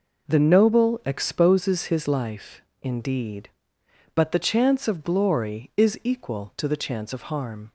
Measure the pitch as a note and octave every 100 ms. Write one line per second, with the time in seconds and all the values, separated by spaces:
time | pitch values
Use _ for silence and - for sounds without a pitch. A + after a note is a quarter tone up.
0 | _ _ - D3 D3+ F#3 A3 A#3 A3+ A#3
1 | - C3+ - - F3 F#3+ F#3+ F3+ - D#3+
2 | - C#3 A#2 G#2 - - _ _ C3 A#2+
3 | B2 C3 A2+ G2+ - _ _ _ _ _
4 | _ - D#3+ F3 - A3+ C4 C4+ - E3+
5 | D#3+ F#3 G3+ C#3+ G#2+ G#2+ B2 - A3 G#3
6 | B3 B3 - G#2+ G2 - D3 D3 - A2+
7 | G#2+ B2+ - D3+ B2+ G#2+ A2